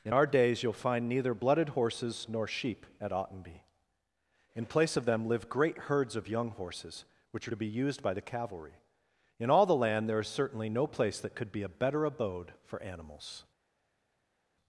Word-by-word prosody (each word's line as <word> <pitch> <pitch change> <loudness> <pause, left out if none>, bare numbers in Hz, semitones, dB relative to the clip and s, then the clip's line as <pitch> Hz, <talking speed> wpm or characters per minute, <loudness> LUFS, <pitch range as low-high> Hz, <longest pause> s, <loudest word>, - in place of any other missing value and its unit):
In 110 +3 0
our 140 +4 +7
days 120 -4 +4
you'll 120 -3 +1
find 120 0 -1
neither 130 0 +1
blooded 145 +7 +3
horses 115 -2 -2
nor 110 -1 -2
sheep - - -4
at 105 -1 -5
Ottenby. 95 -1 -6 0.9
In 115 0 -6
place 155 +3 +3
of 150 - 0
them 115 -1 +2
live 115 0 -1
great 150 +7 +2
herds 140 -6 0
of 110 -3 -6
young 115 +2 -2
horses, 90 -5 -10 0.3
which - - -8
are - - -7
to 115 - -3
be 110 +1 -4
used 130 +5 -2
by - - 0
the 100 - -6
cavalry. 120 -11 -8 0.7
In 115 +3 -1
all 195 +7 +9
the 180 - +5
land 110 -2 +2
there 110 -1 +1
is 105 - -3
certainly 110 -1 -3
no 120 +7 +1
place 155 - -1
that - - -9
could 100 - -7
be 105 - -5
a 100 - -6
better 135 - 0
abode 90 - -4
for - - -11
animals. 80 -5 -12
115 Hz, 190 wpm, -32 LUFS, 105-130 Hz, 0.9 s, all